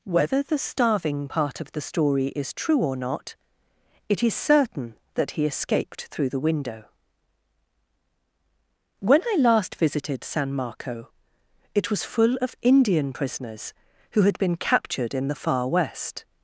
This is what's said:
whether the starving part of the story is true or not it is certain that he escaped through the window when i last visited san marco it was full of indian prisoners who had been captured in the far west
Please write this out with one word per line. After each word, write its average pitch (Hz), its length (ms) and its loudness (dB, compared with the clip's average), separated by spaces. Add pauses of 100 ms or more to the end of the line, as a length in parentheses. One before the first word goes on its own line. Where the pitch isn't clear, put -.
whether 196 380 0
the 294 160 -2
starving 175 680 0
part 147 340 -2
of - 120 -10
the 151 80 -4
story 139 480 0
is - 240 -4
true - 260 0
or 139 160 0
not 127 400 -6 (720)
it 214 140 2
is 233 100 2
certain 220 640 2 (180)
that 147 180 -2
he 151 140 -2
escaped - 640 -2
through 139 220 -2
the 135 100 -4
window 135 460 -4 (2250)
when 254 220 4
i 453 180 0
last 233 360 2
visited 147 480 -2
san 139 300 -2
marco 120 580 -6 (640)
it 202 160 0
was 208 120 0
full 233 340 2
of - 260 -4
indian 214 500 4
prisoners 123 600 -6 (380)
who 214 100 4
had 190 160 2
been 175 180 0
captured - 580 -2
in 135 140 -2
the 143 80 -2
far 131 320 0
west - 560 -2 (200)